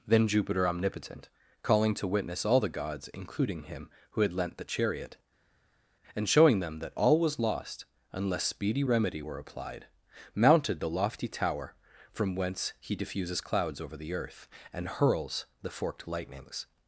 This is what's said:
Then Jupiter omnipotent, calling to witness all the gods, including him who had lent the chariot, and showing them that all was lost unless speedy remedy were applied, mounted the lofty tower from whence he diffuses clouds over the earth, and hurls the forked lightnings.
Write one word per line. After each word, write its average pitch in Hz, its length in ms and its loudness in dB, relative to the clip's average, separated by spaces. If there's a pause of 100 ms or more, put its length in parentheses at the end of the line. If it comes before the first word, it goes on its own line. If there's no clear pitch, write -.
Then 110 200 6
Jupiter 95 400 2
omnipotent, 87 600 -4 (340)
calling 110 320 6
to 101 120 -4
witness 90 380 -2
all 120 140 6
the 107 100 2
gods, 76 400 -4
including 95 540 -4
him 78 260 -10 (220)
who 107 100 0
had 98 120 2
lent 90 240 -2
the - 80 -10
chariot, 80 520 -4 (960)
and 107 140 -2
showing 147 320 8
them 80 200 -6
that 80 160 -6
all 143 240 4
was 156 200 0
lost - 460 -2 (260)
unless 95 320 -2
speedy 120 400 -2
remedy 110 380 0
were 73 200 -8
applied, - 480 -10 (480)
mounted 117 460 4
the 82 100 -2
lofty 98 380 -2
tower 76 460 -4 (380)
from 98 240 -2
whence 92 460 -4
he - 140 -4
diffuses 90 460 -4
clouds 85 380 -2
over 80 160 -8
the 78 180 -6
earth, - 340 -8 (260)
and 87 160 -6
hurls 92 560 0 (160)
the 90 100 -6
forked - 360 -6
lightnings. 69 580 -8 (220)